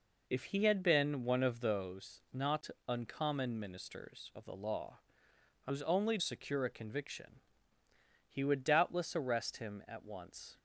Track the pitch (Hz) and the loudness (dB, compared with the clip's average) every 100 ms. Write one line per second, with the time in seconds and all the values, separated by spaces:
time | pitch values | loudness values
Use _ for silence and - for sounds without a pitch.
0 | _ _ _ 127 - 196 214 202 180 151 | _ _ _ -4 -2 2 4 4 6 6
1 | 143 143 120 127 127 120 120 101 92 95 | 6 0 2 4 4 2 2 2 0 -6
2 | - - _ 131 139 151 - - - 120 | -12 -20 _ -2 0 0 -2 -10 -2 -2
3 | 117 - 151 143 127 113 101 92 - - | -2 -2 0 0 0 -2 -4 -8 -10 -12
4 | - - - - - 95 104 95 57 - | -12 -16 -14 -14 -10 -6 -2 -2 -4 -12
5 | _ _ _ _ _ _ - 139 156 185 | _ _ _ _ _ _ -6 -4 2 2
6 | 214 220 - 127 - 139 127 - 110 131 | 2 0 -2 -6 -2 0 0 -4 -6 -6
7 | 147 - - - _ _ _ _ _ _ | -6 -12 -14 -20 _ _ _ _ _ _
8 | _ _ _ - 139 139 131 151 175 175 | _ _ _ -2 2 2 6 6 6 0
9 | 170 175 127 117 - - 110 101 - 107 | -2 -2 2 0 0 -8 -8 -8 -10 -12
10 | 104 98 85 - - - | -10 -10 -10 -14 -16 -16